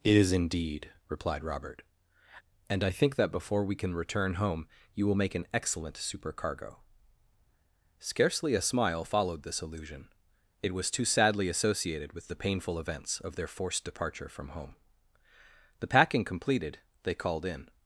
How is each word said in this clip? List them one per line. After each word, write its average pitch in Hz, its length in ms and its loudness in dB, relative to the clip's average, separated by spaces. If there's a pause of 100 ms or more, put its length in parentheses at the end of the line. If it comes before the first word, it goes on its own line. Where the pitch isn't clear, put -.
"It 107 140 8
is 95 140 8
indeed," 85 600 0 (180)
replied 76 340 -4
Robert, 73 400 -8 (840)
"and 98 140 0
I 95 80 2
think 139 240 2
that 95 160 2
before 101 320 0
we 98 120 -2
can 92 180 -2
return 92 420 0
home, 85 320 -2 (280)
you 101 100 0
will 101 100 4
make 98 200 2
an 90 180 -2
excellent 80 420 -4
supercargo." - 840 -8 (1200)
Scarcely 147 560 0
a 95 80 0
smile 87 420 0
followed 90 380 0
this - 180 -6
allusion; 80 500 -12 (520)
it 92 100 -2
was 92 160 -2
too - 160 0
sadly 104 440 6
associated 82 640 0
with - 160 -12
the 85 120 -8
painful 90 380 0
events 80 400 -4
of - 160 -8
their 82 120 -4
forced - 360 -4
departure - 440 -6
from 69 220 -10
home. 69 260 -10 (1040)
The - 60 -4
packing 131 380 6
completed, 95 540 -2 (240)
they 90 100 0
called 82 320 -2
in 78 240 -6 (160)